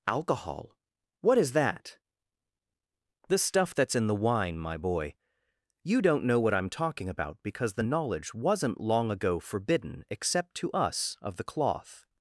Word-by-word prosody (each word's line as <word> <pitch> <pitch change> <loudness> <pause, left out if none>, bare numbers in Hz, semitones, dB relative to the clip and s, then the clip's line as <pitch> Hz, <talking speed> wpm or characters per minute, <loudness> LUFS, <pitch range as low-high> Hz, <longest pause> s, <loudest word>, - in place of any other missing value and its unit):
"Alcohol? - - -3 0.4
What 485 - +6
is - - +4
that?" - - 0 1.3
"The 195 - +4
stuff 190 -1 +3
that's 135 -2 +2
in 115 -3 +2
the 105 - +2
wine, 105 -6 +1
my 80 0 -6
boy. 80 -3 -3 0.7
You 235 +10 +2
don't 150 -8 +4
know 120 -1 +4
what 110 -2 +3
I'm 95 -1 +1
talking 155 - -3
about 75 -4 -6
because 110 +1 -4
the 115 - -1
knowledge 150 +7 -1
wasn't 185 - 0
long 110 0 +1
ago 90 -4 0
forbidden 105 - -3
except 175 0 -1
to - - -4
us - - 0
of - - -8
the - - -5
cloth. - - -3
115 Hz, 155 wpm, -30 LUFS, -, 1.3 s, What